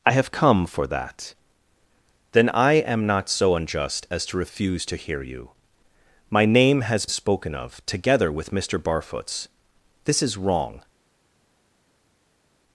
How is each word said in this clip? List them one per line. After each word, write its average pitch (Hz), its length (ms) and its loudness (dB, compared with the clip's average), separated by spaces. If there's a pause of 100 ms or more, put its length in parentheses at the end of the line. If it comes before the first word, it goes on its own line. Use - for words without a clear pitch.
"I 123 100 4
have 131 180 2
come 107 340 4
for 76 220 -4
that." 65 480 -8 (960)
"Then 117 180 4
I 135 240 2
am 117 320 0
not 98 240 0
so 92 260 2
unjust 78 540 -4
as - 180 -4
to - 100 -6
refuse 90 500 -4
to - 80 -6
hear 76 260 -8
you." 64 300 -14 (800)
"My 104 120 6
name 127 380 6
has 110 260 -2
spoken 95 480 -2
of 64 300 -12
together 107 440 0
with 76 220 -6
Mister 95 260 -4
Barfoot's. - 720 -6 (560)
This - 180 0
is 120 140 -2
wrong. 85 480 -4 (1900)